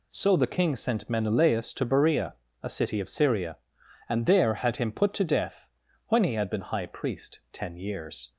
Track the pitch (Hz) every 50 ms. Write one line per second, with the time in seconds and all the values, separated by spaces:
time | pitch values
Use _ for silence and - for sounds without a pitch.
0 | _ _ - - - 196 196 156 127 - - - 180 165 139 - - - 117 104
1 | - - 117 113 110 107 107 135 165 156 117 113 117 - - - 131 120 135 139
2 | 147 160 156 120 92 82 - _ _ _ _ _ - 127 - - 127 - 110 101
3 | 92 - - - 151 139 117 101 90 82 80 _ _ _ _ _ _ - - -
4 | - - 120 117 117 127 190 190 135 113 107 - - 120 113 - 120 110 - -
5 | 202 202 - - 190 151 151 113 92 - - - - _ _ _ _ _ _ _
6 | _ _ 226 240 208 143 113 110 104 95 - 98 92 - - 101 92 - - -
7 | - 135 101 - - - - - _ _ - - 104 90 87 87 92 104 101 87
8 | 80 78 82 78 - - _